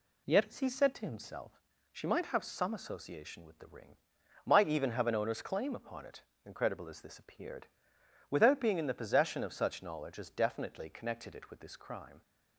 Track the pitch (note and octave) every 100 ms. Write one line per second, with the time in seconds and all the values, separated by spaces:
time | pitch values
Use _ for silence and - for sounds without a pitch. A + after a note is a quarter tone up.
0 | _ _ - E3+ - - C4 - C#4 -
1 | F#3 A2 - D2 G#1 _ _ _ _ -
2 | E3 C4+ - A#3+ - - F#3+ A3 - F2+
3 | - E2 D2 - E2+ - - D#2+ - -
4 | _ _ _ - B2+ D#3+ F3 D3+ C3 A#2
5 | A#2 A2 G#2+ A2 - F#3+ C#4 A#3+ - D#2+
6 | - - _ _ - G2 A#2 F#2 E2 D#2+
7 | E2+ - - - F2 C#2 - _ _ _
8 | _ _ _ C#3+ A3+ C#4+ A3+ F#3 D3 A#2+
9 | G#2+ B2+ D#3+ C#3+ G2 - G#2 - F2 D#2+
10 | D#2 F#2+ G2 - A#2 - A#2+ - - -
11 | A2+ A#2 G2+ D#2 - D#2 E2 - - A2
12 | C#2 C#2+ _ _ _